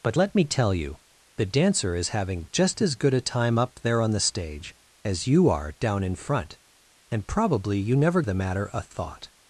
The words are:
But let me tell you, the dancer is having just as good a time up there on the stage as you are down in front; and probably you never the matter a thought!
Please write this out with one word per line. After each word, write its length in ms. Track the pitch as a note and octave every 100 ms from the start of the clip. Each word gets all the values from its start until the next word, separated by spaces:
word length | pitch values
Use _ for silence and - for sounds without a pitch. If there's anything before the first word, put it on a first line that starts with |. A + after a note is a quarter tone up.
But 140 | A#2+
let 180 | C#3+ G3+
me 120 | G#3+
tell 280 | D3+ - A2
you, 260 | F#2 C#2+ D2+ _ _ _ -
the 80 |
dancer 500 | G2 C3+ F#3+ - F#2+
is 140 | F2 F2
having 380 | A2 F#2+ F2+ E2
just 300 | - F#3 -
as 140 | G3+
good 180 | B2+ C#3+
a 80 | C3
time 380 | - B2 A#2+ A#2
up 200 | B2 -
there 200 | A#2 A#2
on 100 | A2
the 80 | G#2
stage 560 | - - D#2+ D2+ - - _ _
as 220 | G#2+ F#2 -
you 220 | D#3+ D#3+
are 240 | D#2 D2+ -
down 240 | A#2 G2+
in 120 | F#2+
front; 420 | F#2 - C#3 F2 - _ _ _ _ _
and 160 | A2+ -
probably 520 | - A3+ B2 G#2 G2+
you 160 | G2+
never 260 | C3+ D#3 F3+
the 80 | A#2+
matter 360 | F#2+ F#2 F#2 G2+
a 80 | -
thought! 500 | - - F2 - - _